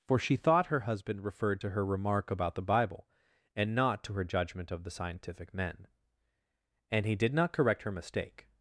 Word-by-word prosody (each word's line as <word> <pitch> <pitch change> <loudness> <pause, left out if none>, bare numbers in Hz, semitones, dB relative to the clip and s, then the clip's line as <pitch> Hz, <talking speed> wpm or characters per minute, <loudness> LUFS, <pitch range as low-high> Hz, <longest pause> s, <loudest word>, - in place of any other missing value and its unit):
For 130 -1 +5
she 140 - +3
thought 165 +6 +5
her 150 -3 +1
husband 110 -3 -4
referred 100 0 -1
to 100 0 -5
her 100 0 0
remark 100 0 0
about 90 -2 -1
the - - -4
Bible, 105 +4 +1 0.5
and 105 +2 0
not 125 -4 +3
to 105 - -7
her 95 -1 -1
judgment 90 0 -3
of 85 -1 -6
the 85 - -9
scientific 90 0 -9
men. 95 -2 -5 1.0
And 110 -1 +2
he 110 0 +1
did 115 +5 +2
not 170 +3 +3
correct 110 -3 +3
her 105 - -4
mistake. 85 -3 -7
100 Hz, 195 wpm, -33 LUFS, 90-110 Hz, 1.0 s, For